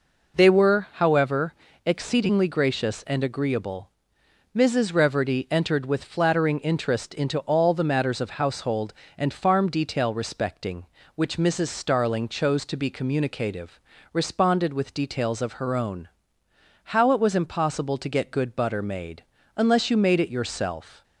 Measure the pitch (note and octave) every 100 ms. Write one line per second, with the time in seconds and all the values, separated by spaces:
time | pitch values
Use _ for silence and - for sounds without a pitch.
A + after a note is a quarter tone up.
0 | _ _ _ - F#3 F#3 G3 G3+ G3 -
1 | E3+ D3+ C3+ C#3 E3 _ _ _ - E3+
2 | - B3 A3 G3+ F#3 D#3 C3+ - A2 -
3 | - C3+ C3 B2 C#3+ B2 G2 F#2+ G2 _
4 | _ _ _ _ _ A3 B3+ B3 G#3 E3+
5 | D3+ C#3 C3 B2+ - D#3+ D#3+ D3+ C3 C#3
6 | - - E3 E3 D#3 D3 D#3 D#3+ - A#2+
7 | - - C#3 D3+ - D#3 E3+ E3+ D#3 C3+
8 | B2+ B2 A#2+ - C#3+ - B2+ A2 G#2+ -
9 | - - C#3+ - F#3 F#3+ F#3+ E3+ D#3 D3
10 | A#2+ A2 A2+ - G#2 _ G2 F2+ - _
11 | - - D#3+ - E3+ E3+ E3 - - C3
12 | A#2 A2+ A#2 - D3 C#3+ - C#3 C3+ -
13 | C3 D3 C#3+ - G#2+ F#2 E2+ _ _ -
14 | _ E3 D#3+ - F#3 F3+ E3+ C#3 C#3 -
15 | C#3 - A#2 A2+ A#2+ - B2+ B2+ A2+ F#2
16 | E2+ _ _ _ _ _ _ _ - A3
17 | B3 B3 G#3+ F#3+ E3+ - D#3 - C#3 C#3
18 | C#3 C3+ C3 C#3+ B2+ B2 A#2 G#2+ G2+ F#2+
19 | E2+ E2 _ _ _ - A3+ A#3 - A#3
20 | F#3+ F3 E3+ B2 A2+ - F#2 E2 - -
21 | _ _